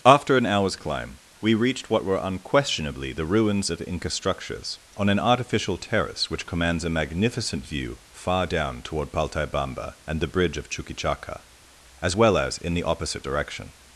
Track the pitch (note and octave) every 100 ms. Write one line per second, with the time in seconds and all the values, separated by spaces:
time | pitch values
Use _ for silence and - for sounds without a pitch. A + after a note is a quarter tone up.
0 | B2 C#3+ - C3 A2+ G2+ G2 - - C2+
1 | A#1+ - - - G#2+ A2 B2 B2+ - G#2+
2 | F#2 F#2+ F#2+ F#2 - C#3 C#3 - D2+ C2
3 | C2+ C2 D#2+ G#2+ G#2+ G2+ F#2+ E2+ - F2
4 | F2+ - F#2+ - - - - - - -
5 | G2+ G2+ F#2+ B2 B2 A2 - F2 - A2
6 | D2+ - - D#2+ - E2+ E2+ E2+ E2+ E2
7 | D2+ E2 A2+ B2 - D2+ - D2 A#1+ A#1
8 | - - - F#2 F2 E2+ C#2 B1 - D2+
9 | C#2+ D#2+ D2 D#2+ D2 C#2+ C#2 B1 A#1+ -
10 | - D#2+ D#2+ F#2 F2 D2 - - - D2+
11 | D#2 C#2+ - - - - - - - -
12 | F2+ F#2 A2+ F2 C2 - F2 E2+ E2 E2
13 | D#2+ - C#2 C#2+ D2 - - - -